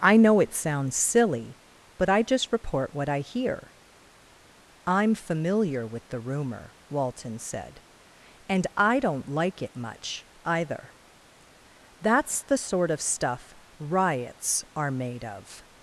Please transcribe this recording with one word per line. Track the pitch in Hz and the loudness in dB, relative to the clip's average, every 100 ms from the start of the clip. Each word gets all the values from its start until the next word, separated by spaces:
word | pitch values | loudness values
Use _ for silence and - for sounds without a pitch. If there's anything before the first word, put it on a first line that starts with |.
"I | 185 220 | 8 8
know | 214 214 | 8 8
it | 143 | 4
sounds | - 160 143 135 | 0 -2 -2 -2
silly, | - - 233 226 123 113 - - - - - | 0 2 4 2 0 -6 -16 -20 -20 -20 -2
but | 185 | 2
I | 202 | 2
just | 226 262 - | 2 0 0
report | 226 - 139 131 | -4 -2 -4 -2
what | 147 143 | -4 -2
I | 143 | -2
hear." | 143 240 254 - - - - - - - - - - - - - - | -4 -4 -4 -6 -10 -20 -20 -20 -20 -20 -20 -20 -20 -20 -20 -8 0
"I'm | 185 214 | 2 2
familiar | 220 - 160 165 208 196 131 | 0 -2 -2 0 0 0 -2
with | 113 117 - | -6 -10 -8
the | 123 | -8
rumor," | 117 139 139 104 - - - | -4 -4 -4 -8 -14 -20 -8
Walton | 143 131 - 123 113 | -4 -4 -4 -10 -10
said. | - 117 64 - - - - - - - - | -8 -10 -10 -18 -20 -20 -20 -20 -20 -20 -2
"And | 190 175 | 0 0
I | - 208 254 | 2 4 4
don't | 240 139 117 | 0 -2 -4
like | 143 180 - | -2 -2 -4
it | 123 | -10
much, | 123 113 107 - - - - | -8 -10 -10 -12 -12 -14 -10
either. | 160 170 160 - - - - - - - - - - - - - | -2 -2 -2 -6 -10 -20 -20 -20 -20 -20 -20 -20 -20 -20 -20 -4
That's | 214 247 311 - | 2 2 2 -6
the | - | 0
sort | 269 - 185 175 | -2 0 0 0
of | 156 | 0
stuff | - - 143 123 - - - - | -2 -2 -2 -4 -10 -20 -20 -14
riots | 147 185 185 135 117 - - - - - | -2 2 2 0 -6 -8 -4 -4 -4 -4
are | 143 | -2
made | 131 127 120 | -2 -4 -6
of." | 117 98 - - - - | -10 -12 -16 -20 -20 -20